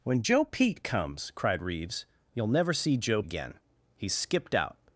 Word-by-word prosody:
"When 125 Hz, -2 st, +1 dB
Joe 275 Hz, -, +5 dB
Pete 255 Hz, -, +1 dB
comes!" 70 Hz, 0 st, -3 dB
cried 90 Hz, -2 st, 0 dB
Reeves, 85 Hz, -2 st, -5 dB, 0.3 s
"You'll 115 Hz, -3 st, -2 dB
never 170 Hz, +8 st, +3 dB
see 150 Hz, -2 st, +2 dB
Joe 110 Hz, -3 st, +1 dB
Again! 85 Hz, -4 st, -6 dB, 0.4 s
He's -, -, -4 dB
skipped -, -, 0 dB
out!" -, -, +1 dB
120 Hz, 170 wpm, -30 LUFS, -, 0.4 s, Joe